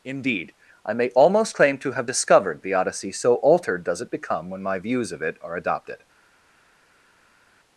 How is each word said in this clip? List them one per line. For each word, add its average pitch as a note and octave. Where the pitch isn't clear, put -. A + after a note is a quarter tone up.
Indeed, B2+
I G#2+
may A#2+
almost F#3+
claim C#3
to C#3
have B2
discovered G2+
the F#2+
Odyssey, F#2
so A#2+
altered A2+
does F2+
it -
become F2+
when F#2+
my F#2+
views A2
of D#2
it D#2+
are E2+
adopted. E2